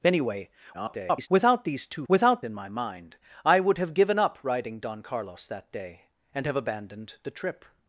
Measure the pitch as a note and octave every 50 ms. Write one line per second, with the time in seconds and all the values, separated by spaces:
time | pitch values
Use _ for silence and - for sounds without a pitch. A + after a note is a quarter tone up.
0 | - F3 F#3 E3 C3+ A2+ G2+ G2+ F#2+ _ _ _ - - - F2 G#2 A#2 - A2
1 | F#2+ F2+ E3+ - - - F#3 F#3+ A#3 A#3+ B3+ B3 - F3 C#3+ B2+ - - - E3
2 | C#3 - F#3 F#3 A#3 B3 B3 A#3+ - A#2 G#2+ G2+ G2 G2 G#2 A#2+ A#2+ A2 F#2+ F2
3 | E2+ E2 - _ _ _ - - _ D#3 F3 F#3+ F#3 G3 G3 D3+ F#3 E3 D3+ F#3
4 | G3 G3 G#3 G#3 G#3 E3+ - - - C3 B2 B2+ A#2 A#2 A2 A2 G#2 A2+ A2 G#2+
5 | G#2+ - C3 A#2 G#2 F#2+ F2+ - - - A2 G2 - _ - G#2+ F#2+ F2 E2+ -
6 | _ _ _ _ _ _ _ C#3 C3+ D3+ C3 C#3 A#2 A#2 G#2+ G#2+ G#2 F#2+ G2+ G#2
7 | A2 G2+ - _ _ C#3+ _ - - F#3 - _ - - _ _ _